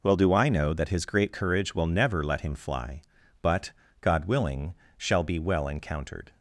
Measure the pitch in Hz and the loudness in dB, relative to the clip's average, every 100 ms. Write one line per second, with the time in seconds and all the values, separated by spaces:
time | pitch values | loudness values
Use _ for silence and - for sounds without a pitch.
0 | 101 95 95 98 139 92 76 80 80 90 | 4 6 6 6 4 2 0 0 -2 -2
1 | - 101 104 - 92 92 98 92 82 87 | 0 0 0 -2 0 0 -2 -2 0 2
2 | 131 90 73 73 76 71 - 65 60 71 | 0 0 -2 -2 -4 -6 -6 -6 -6 -12
3 | _ _ _ _ - 85 - _ _ _ | _ _ _ _ 0 0 -2 _ _ _
4 | - 82 78 135 87 67 76 - _ _ | 0 0 0 0 0 -2 -6 -10 _ _
5 | - 95 80 85 85 85 71 73 - 78 | 0 0 2 -2 0 0 -2 -6 -6 -8
6 | 69 50 - _ | -8 -12 -16 _